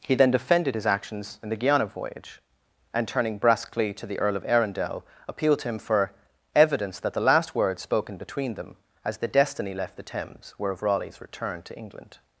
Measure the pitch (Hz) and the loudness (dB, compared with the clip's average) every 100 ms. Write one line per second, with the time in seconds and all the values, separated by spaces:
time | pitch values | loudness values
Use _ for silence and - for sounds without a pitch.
0 | - 131 131 120 - 175 151 113 104 101 | 0 4 6 4 4 2 2 0 0 0
1 | - 104 101 - 107 107 127 143 104 - | -2 -10 -10 -12 -8 -2 2 2 0 -4
2 | - - - - _ _ _ _ _ 117 | -8 -10 -16 -20 _ _ _ _ _ -4
3 | 113 127 117 104 120 113 - 117 107 101 | -2 -2 -2 2 4 4 0 -2 -2 -4
4 | 101 101 104 98 - 117 107 98 87 90 | -8 -2 0 0 2 2 2 -2 -4 -6
5 | - - - - 156 147 123 110 - 107 | -12 -14 -14 -2 2 2 0 -6 0 2
6 | 98 _ _ _ _ 147 156 139 98 - | 2 _ _ _ _ 4 6 4 -4 -4
7 | 104 - 117 151 - 120 101 92 - 110 | -4 0 4 4 2 0 0 0 0 -2
8 | - 92 95 - 135 98 90 - _ _ | 0 -10 -8 -6 -4 -6 -10 -14 _ _
9 | - 107 113 135 135 - 101 95 92 - | -8 -4 2 2 2 0 -6 -4 -6 -8
10 | - 110 82 - - - 101 95 104 98 | -8 -8 -8 -12 -20 -6 -4 -2 0 0
11 | 90 - 92 - 110 87 - - 107 - | -2 -12 -18 -8 -6 -6 -10 -12 -12 -14
12 | - - _ _ | -18 -20 _ _